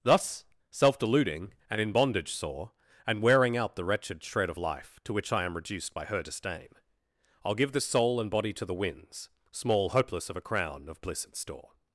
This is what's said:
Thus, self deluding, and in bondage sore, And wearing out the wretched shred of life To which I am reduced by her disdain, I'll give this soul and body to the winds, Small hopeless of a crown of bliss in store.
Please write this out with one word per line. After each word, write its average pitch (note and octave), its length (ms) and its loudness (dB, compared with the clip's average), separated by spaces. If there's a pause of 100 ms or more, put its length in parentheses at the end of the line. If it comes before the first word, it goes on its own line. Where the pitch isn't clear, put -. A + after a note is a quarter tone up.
Thus, - 420 4 (260)
self C#3 260 4
deluding, A2 560 0 (160)
and G#2+ 120 -2
in G#2+ 120 0
bondage A#2 400 2
sore, D#2 400 -6 (340)
And G#2+ 180 -2
wearing B2 320 6
out A2+ 180 -2
the F2+ 120 -6
wretched G2 360 -2
shred F#2+ 280 -2
of D#2+ 100 -8
life D#2+ 460 -6
To A2 100 -6
which G2+ 180 -2
I G2 120 0
am F2 120 -4
reduced E2 400 -8
by D#2 120 -8
her G2 160 -4
disdain, - 480 -10 (760)
I'll G#2 120 0
give C3+ 160 2
this C#3 140 0
soul A#2+ 340 4
and G#2+ 100 -2
body G#2+ 240 0
to - 120 -6
the F2+ 80 -4
winds, E2+ 560 -6 (220)
Small G2 380 2
hopeless G#2 400 0
of F2 60 -10
a F#2 60 -6
crown D2+ 460 -4
of D#2+ 140 -14
bliss - 240 -6
in - 80 -20
store. - 420 -12 (180)